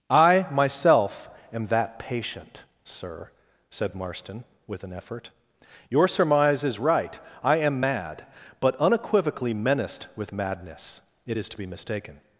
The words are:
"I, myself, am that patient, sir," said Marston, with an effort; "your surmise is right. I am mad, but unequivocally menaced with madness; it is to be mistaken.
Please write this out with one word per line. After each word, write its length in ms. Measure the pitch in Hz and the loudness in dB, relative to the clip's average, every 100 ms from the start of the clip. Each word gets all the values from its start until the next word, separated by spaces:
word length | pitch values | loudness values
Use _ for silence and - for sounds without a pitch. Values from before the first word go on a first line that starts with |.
| _ | _
"I, 360 | 135 165 185 180 | 6 8 6 2
myself, 760 | 139 139 - 170 139 101 - - - - | 0 0 4 6 6 4 -6 -18 -20 -10
am 140 | 113 107 | -8 0
that 320 | 113 107 - | 0 0 -8
patient, 640 | - 120 110 - 80 - - _ | -8 -6 -6 -10 -14 -20 -20 _
sir," 460 | - - 90 82 87 _ _ _ _ | -18 -12 -12 -12 -16 _ _ _ _
said 260 | - 101 | -6 -4
Marston, 480 | 92 92 85 - 104 - _ - | -4 -8 -8 -12 -14 -16 _ -12
with 160 | 101 | -10
an 100 | 95 | -8
effort; 380 | 90 - 117 - _ _ _ _ - _ | -12 -10 -14 -14 _ _ _ _ -20 _
"your 180 | 131 185 | 2 2
surmise 560 | - 160 147 147 139 | 2 4 6 4 4
is 160 | 143 104 | -2 -2
right. 400 | 139 156 87 - - - | 0 0 -2 -10 -20 -4
I 140 | 127 160 | 0 2
am 240 | 151 135 | 2 0
mad, 460 | 135 120 82 76 - - - _ | -2 -2 -6 -12 -18 -20 -20 _
but 140 | 131 - | 0 2
unequivocally 760 | 160 226 - 208 160 - 123 | 2 2 2 0 0 -2 -4
menaced 540 | 107 117 139 95 - - - | 0 0 0 -2 -8 -12 -10
with 160 | 104 | -8
madness; 680 | 101 98 92 90 78 - - _ _ - | -4 -4 -4 -10 -14 -14 -14 _ _ -6
it 120 | 110 | -6
is 120 | 101 | -6
to 80 | - | -10
be 80 | 92 | -10
mistaken. 540 | 90 - 104 - 73 _ | -10 -6 -8 -8 -20 _